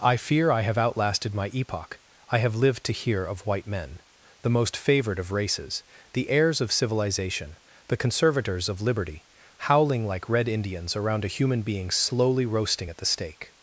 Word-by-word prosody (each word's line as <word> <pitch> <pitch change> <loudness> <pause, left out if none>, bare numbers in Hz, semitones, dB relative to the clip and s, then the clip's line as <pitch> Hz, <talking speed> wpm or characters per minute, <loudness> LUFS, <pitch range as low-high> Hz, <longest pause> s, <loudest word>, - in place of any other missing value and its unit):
I 125 0 +5
fear 155 +6 +2
I 115 -7 +3
have 115 +2 0
outlasted 105 -2 +1
my 100 0 -3
epoch, 130 -1 -6 0.3
I 120 - +3
have 115 -1 +1
lived 125 +1 +2
to 115 - 0
hear 110 -4 -1
of 95 -2 -8
white 100 -1 -2
men, 95 -9 -8 0.4
the - - 0
most 120 -1 +2
favored 130 -9 +2
of 95 +1 -6
races, 105 -1 -2 0.3
the 125 - -2
heirs 155 +1 +4
of 125 -6 -2
civilization, 100 - 0 0.3
the - - -1
conservators 120 - +2
of 105 -1 -5
liberty, 100 -9 -3 0.4
howling 145 -6 +4
like 95 -1 -5
red 120 +1 +2
Indians 95 -6 -3
around 105 0 -1
a 100 - -3
human 130 +1 +1
being 100 -4 -5
slowly 125 +3 +3
roasting 110 -5 0
at 85 - -13
the - - -10
stake." - - -2
110 Hz, 180 wpm, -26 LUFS, 100-125 Hz, 0.4 s, I